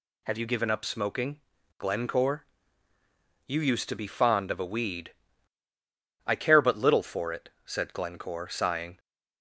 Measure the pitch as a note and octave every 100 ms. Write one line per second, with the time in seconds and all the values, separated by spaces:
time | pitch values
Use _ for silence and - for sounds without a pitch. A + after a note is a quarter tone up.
0 | _ _ - A2 A#2 A#2+ A2 A2 - -
1 | G#2 - B2+ D3 _ _ _ _ G2 G#2
2 | B2 B2+ C3 D3 _ _ _ _ _ _
3 | _ _ _ _ - D3 D3 A#2+ - A2
4 | G#2 - A#2+ G#2+ F#2+ F2+ F2+ A2 A2+ F2
5 | E2+ _ _ _ _ _ _ _ _ _
6 | _ _ - A2+ - D#3 B2+ G#2 B2+ C3
7 | - F#2+ E2+ E2 - _ - - F2 -
8 | F2 F2 - E2+ F2 - F#2+ E2+ E2+ F2+
9 | _ _ _ _